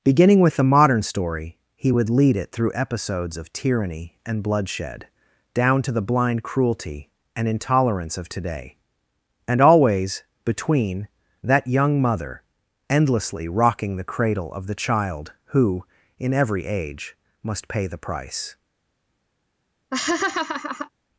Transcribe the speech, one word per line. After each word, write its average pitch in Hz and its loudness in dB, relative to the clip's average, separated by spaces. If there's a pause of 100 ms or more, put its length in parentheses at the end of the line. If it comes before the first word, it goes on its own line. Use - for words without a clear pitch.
Beginning 180 6
with 170 4
the 139 2
modern 135 4
story, 82 -6 (160)
he 135 0
would 120 2
lead 127 4
it - -6
through 117 -2
episodes 95 -4
of 82 -12
tyranny 92 -4
and 110 -4
bloodshed, 95 -4 (440)
down 127 2
to 127 -4
the 113 0
blind 120 0
cruelty 107 -2 (260)
and 113 0
intolerance 110 0
of 90 -8
today. 80 -8 (680)
And 123 0
always, 127 4 (220)
between, 107 -2 (340)
that 131 2
young 139 2
mother, 82 -2 (440)
endlessly 127 2
rocking 101 0
the 92 -6
cradle 104 -2
of 95 -8
the 104 -6
child 95 -4 (140)
who, 101 2 (340)
in 127 -4
every 107 0
age, 78 -8 (260)
must 107 -6
pay 101 -4
the 85 -8
price. - -10 (2750)